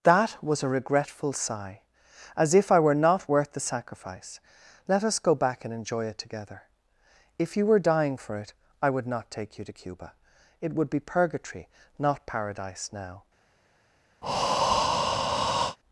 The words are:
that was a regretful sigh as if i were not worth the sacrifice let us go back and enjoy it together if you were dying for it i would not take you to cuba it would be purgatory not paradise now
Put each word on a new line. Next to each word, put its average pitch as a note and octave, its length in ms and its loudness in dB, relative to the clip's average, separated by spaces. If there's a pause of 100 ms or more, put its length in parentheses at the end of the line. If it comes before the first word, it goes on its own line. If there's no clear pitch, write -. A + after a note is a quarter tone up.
that F#3+ 400 6
was D3+ 200 0
a C#3 60 -2
regretful C#3 640 0
sigh G2+ 480 -8 (560)
as D#3+ 160 2
if G3+ 180 6
i F#3 80 8
were D3+ 160 4
not E3 340 2
worth C#3+ 260 2
the C#3+ 60 -8
sacrifice - 800 -10 (480)
let G3 160 2
us A3 160 -2
go E3 160 4
back B2+ 300 -2
and A2+ 80 -6
enjoy A2+ 320 -4
it A2 120 -6
together G#2 460 -12 (760)
if E3 180 -2
you G#3 100 2
were G#3+ 120 6
dying D#3+ 380 2
for G#2+ 200 -10
it G#2 160 -10 (280)
i C#3+ 80 2
would C3 180 -2
not A#2+ 240 -6
take - 280 -10
you G#2 60 -10
to G#2 80 -14
cuba F2+ 420 -14 (480)
it D#3+ 120 -4
would D3+ 160 0
be D3 120 0
purgatory D3+ 680 -2 (300)
not C#3+ 280 0
paradise G2 680 -8
now G2 320 -12 (2750)